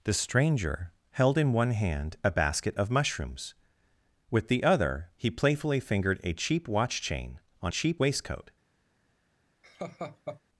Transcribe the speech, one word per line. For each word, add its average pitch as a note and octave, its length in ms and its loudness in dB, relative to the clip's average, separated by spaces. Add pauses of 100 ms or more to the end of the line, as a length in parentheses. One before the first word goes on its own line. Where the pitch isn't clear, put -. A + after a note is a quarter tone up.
The G#2+ 100 0
stranger A2+ 800 0 (180)
held C3+ 260 4
in C#3+ 160 4
one A#2 180 2
hand E2 520 -2
a G2+ 80 4
basket E2 440 0
of G2+ 140 0
mushrooms, F#2+ 640 -4 (760)
with A2+ 160 2
the - 160 2
other E2+ 520 2
he - 140 -2
playfully D3 500 0
fingered F#2+ 440 0
a F2 100 -2
cheap E3 340 -2
watch A2+ 360 -2
chain B1+ 360 -6 (220)
on - 120 -2
cheap - 340 -2
waistcoat. - 520 -2 (2000)